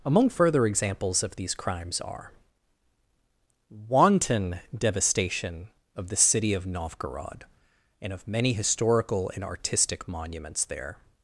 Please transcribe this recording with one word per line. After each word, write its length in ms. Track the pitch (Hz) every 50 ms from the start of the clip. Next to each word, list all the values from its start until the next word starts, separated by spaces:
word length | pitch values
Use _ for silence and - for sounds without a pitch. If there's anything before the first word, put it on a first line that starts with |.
| _
Among 260 | 143 147 208 262 240
further 360 | - - 175 170 156 139 117
examples 560 | 107 104 - 107 101 95 - 104 95 92 -
of 140 | - 98 -
these 180 | - 95 85 -
crimes 480 | - - 104 90 87 87 90 - -
are: 300 | - - - - - - - _ _ _ _ _ _ _ _ _ _ _ _ _ _ _ _ _ _ _ _ _ _ _ _ _ _ _
Wanton 880 | 110 107 107 110 127 131 165 196 202 180 - - 123 107 95 90 87 90 - _ -
devastation 920 | 110 - 110 98 101 - - - - 95 87 - - - 90 85 82 90 - _ _ _ _ _
of 120 | - 95
the 80 | 87 104
city 380 | - - - - 113 107 104 98
of 120 | 92 85
Novgorod 800 | 95 90 87 82 80 - _ - 71 64 71 71 - - - - _ _ _ _ _ _ _ _ _ _ _
and 100 | - 101
of 160 | 95 90 -
many 260 | - 101 117 123 131
historical 800 | 117 101 101 - - - 117 113 117 113 113 - 117 - 113 - -
and 100 | - 101
artistic 640 | 87 87 - - - - - - - - - - -
monuments 560 | 87 80 80 82 82 80 76 76 - - -
there. 340 | _ 78 - 65 73 87 - _ _ _ _